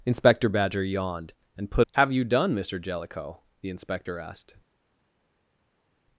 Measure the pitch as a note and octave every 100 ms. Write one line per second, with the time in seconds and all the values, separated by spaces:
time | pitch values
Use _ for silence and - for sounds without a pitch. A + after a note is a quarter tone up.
0 | - A#2+ B2 A2+ A2+ G#2 G2 G2 F#2+ F#2+
1 | F#2 F2 E2 _ _ - G2+ - A#2 -
2 | C#3 C3 A#2+ B2 F#3 A2 F2+ F#2 F2+ F2
3 | E2+ - D2 - _ _ F#2+ F2+ - F#2
4 | - F2 E2 - - - _ _ _ _
5 | _ _ _ _ _ _ _ _ _ _
6 | _